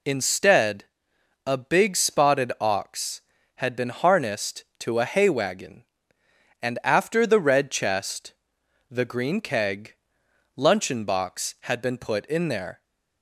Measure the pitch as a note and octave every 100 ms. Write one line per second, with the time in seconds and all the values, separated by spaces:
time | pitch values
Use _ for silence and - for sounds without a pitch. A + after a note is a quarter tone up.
0 | - C#3 - - - E3+ G#2+ G2 - _
1 | _ _ _ _ - C3+ A#2+ E3+ G#3+ F3+
2 | - - C#3+ C#3 B2 - G#2+ G2 - -
3 | - - _ _ _ _ B2+ A#2+ A#2+ -
4 | E3+ F#3+ A#2 G#2 - - _ _ - A#2
5 | B2 G3 G3+ C3 F#2+ F#2 F2+ - _ _
6 | _ _ _ _ _ _ A#2+ A#2+ - D#3
7 | - A3+ A3+ G#3+ C#3+ C3+ C#3+ - A2 F#2+
8 | - - - _ _ _ _ _ _ B2
9 | A#2 A#2+ B2+ G#3 - B2 G2+ G2+ A2 _
10 | _ _ _ _ _ - C#3+ G#3 - B2
11 | G2+ F#2+ F#2 - - - - A#2+ B2 B2
12 | - G#2+ - D#3+ F3 G#2+ F2 - _ _
13 | _ _